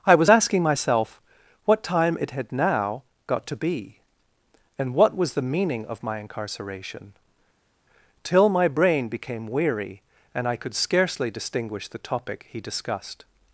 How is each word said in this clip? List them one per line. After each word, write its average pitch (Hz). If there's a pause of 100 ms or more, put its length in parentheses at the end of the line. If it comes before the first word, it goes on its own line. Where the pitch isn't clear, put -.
I 185
was 165
asking 208
myself 135 (460)
what 214
time 170
it 131
had 127
now 127 (240)
got 123
to 127
be, 123 (800)
and 127
what 214
was 180
the 139
meaning 135
of 117
my 110
incarceration, 101 (1080)
till 190
my 180
brain 151
became 113
weary 110 (320)
and 123
I 120
could -
scarcely 175
distinguish 107
the -
topic -
he 117
discussed. - (280)